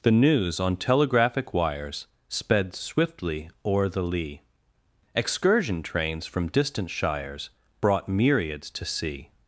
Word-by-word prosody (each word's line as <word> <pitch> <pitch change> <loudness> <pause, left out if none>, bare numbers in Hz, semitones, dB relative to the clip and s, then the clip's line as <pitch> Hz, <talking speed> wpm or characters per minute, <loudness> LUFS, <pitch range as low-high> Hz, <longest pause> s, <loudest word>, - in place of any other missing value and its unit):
The 115 - +6
news, 115 - +5
on 95 -1 0
telegraphic 125 +2 +3
wires, 75 -4 -2 0.2
Sped 100 -5 +1
swiftly 85 - -3
o'er 100 -1 +2
the 95 +1 -3
lea 85 -5 -4 0.7
Excursion 185 - +2
trains 80 +1 -3
from 90 -2 -3
distant 110 - 0
shires 70 -2 -4 0.3
Brought 100 -2 +2
myriads 95 - +1
to - - -7
see. 75 -2 -4
95 Hz, 120 wpm, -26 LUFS, 80-120 Hz, 0.7 s, The